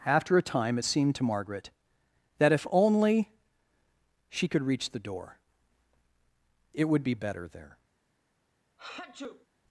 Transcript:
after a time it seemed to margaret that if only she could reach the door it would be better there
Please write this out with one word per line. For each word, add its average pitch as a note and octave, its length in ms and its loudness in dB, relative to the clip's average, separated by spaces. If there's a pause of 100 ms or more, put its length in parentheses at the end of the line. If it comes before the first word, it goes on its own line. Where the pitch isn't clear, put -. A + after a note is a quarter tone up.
after D#3 320 2
a F3 60 4
time A#2+ 360 -2
it A#2 80 -4
seemed C#3+ 320 2
to C3+ 60 -2
margaret G2+ 480 -4 (680)
that D3+ 140 6
if D3 180 0
only G#3+ 640 4 (960)
she - 180 -2
could D3+ 160 0
reach C3 280 -2
the A#2+ 80 -10
door F#2+ 400 -12 (1300)
it D#3 120 0
would D3+ 180 2
be B2+ 120 -2
better F#2+ 360 -8
there D#2 280 -20 (1900)